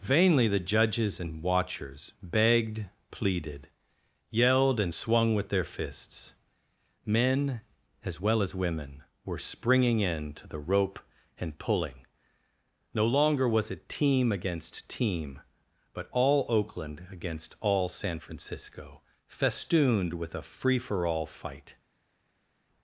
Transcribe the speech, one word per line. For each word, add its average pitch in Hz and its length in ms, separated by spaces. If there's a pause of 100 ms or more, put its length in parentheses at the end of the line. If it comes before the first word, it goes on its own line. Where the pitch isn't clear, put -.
Vainly 147 460
the 101 120
judges 107 600
and 80 240
watchers 87 680 (100)
begged, 110 640 (260)
pleaded, 78 560 (640)
yelled, 131 480
and 90 160
swung 113 420
with 101 140
their 92 160
fists. - 720 (720)
Men, 127 560 (440)
as 80 160
well 107 200
as 95 140
women, 78 480 (220)
were 87 140
springing 123 600
in 78 360
to - 120
the 80 120
rope 95 420 (360)
and 80 220
pulling. 80 480 (880)
No 110 120
longer 139 420
was 110 220
it - 180
team 131 420
against 90 580
team, 80 520 (520)
but - 200
all 135 340
Oakland 87 640
against 85 480
all 98 300
San 85 320
Francisco, 73 800 (260)
festooned 120 840
with 85 200
a 82 100
free 131 360
for 92 280
all 80 200
fight. - 480 (1080)